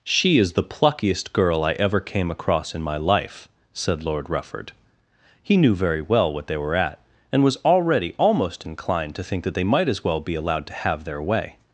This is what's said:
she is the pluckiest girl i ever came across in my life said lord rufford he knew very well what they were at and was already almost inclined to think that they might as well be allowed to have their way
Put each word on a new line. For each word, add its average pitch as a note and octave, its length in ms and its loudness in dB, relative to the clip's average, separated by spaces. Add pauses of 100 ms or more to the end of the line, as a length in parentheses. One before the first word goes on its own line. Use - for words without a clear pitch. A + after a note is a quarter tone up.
she F3 360 4
is F#2+ 140 4
the F#2 100 0
pluckiest - 680 0
girl E2+ 320 2
i D#2 100 0
ever G2+ 260 0
came F2+ 320 -2
across D#2+ 420 -2
in E2 80 -6
my D2+ 160 -4
life E2+ 500 0 (240)
said D#2 320 -4
lord D2+ 280 -4
rufford C2+ 400 -6 (720)
he G3+ 140 4
knew C3+ 180 6
very E2+ 260 0
well E2+ 320 2
what D2 140 -8
they D#2 100 -4
were D2 180 -2
at E2 240 0 (320)
and C#3 120 2
was C3+ 140 2
already D#3+ 600 2
almost D3+ 480 0
inclined D#2+ 480 -4
to F#2+ 100 -8
think F2+ 220 -4
that F2+ 100 -4
they F#2 100 0
might C#3+ 260 2
as G2+ 120 -4
well D#2+ 200 -2
be E2 140 -4
allowed D#2 320 -4
to - 160 -14
have D#2+ 200 -2
their D2+ 180 -8
way E2+ 360 -4 (160)